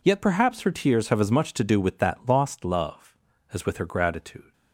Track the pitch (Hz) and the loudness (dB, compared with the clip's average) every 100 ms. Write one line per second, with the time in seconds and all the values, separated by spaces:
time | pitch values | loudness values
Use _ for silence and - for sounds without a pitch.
0 | 175 202 208 180 247 - 190 170 143 117 | 2 2 0 2 0 0 -4 0 2 2
1 | 107 110 101 127 160 - 107 104 92 - | 2 0 2 2 0 -4 2 2 2 0
2 | 95 - 120 131 139 - 90 90 76 - | -2 -2 0 0 0 -6 -4 -2 -2 -8
3 | _ _ _ _ _ - - - 82 92 | _ _ _ _ _ -6 -6 -6 -6 0
4 | 87 80 - - - _ _ | -2 -2 -14 -20 -20 _ _